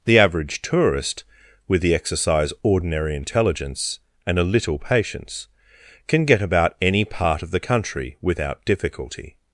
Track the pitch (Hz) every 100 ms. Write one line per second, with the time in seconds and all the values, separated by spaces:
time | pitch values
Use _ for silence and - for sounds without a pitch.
0 | - 113 101 85 73 - - 170 135 69
1 | - - - _ _ _ - 92 85 82
2 | - 82 - 78 73 - 110 92 85 78
3 | 78 73 73 117 110 78 69 67 - -
4 | _ _ - 90 87 113 - 73 - 123
5 | - - - - - _ _ _ - -
6 | - 156 151 110 98 90 85 - 92 98
7 | 104 - 85 76 80 90 - 123 98 -
8 | 62 - 92 85 73 - - 98 - -
9 | 62 - - _ _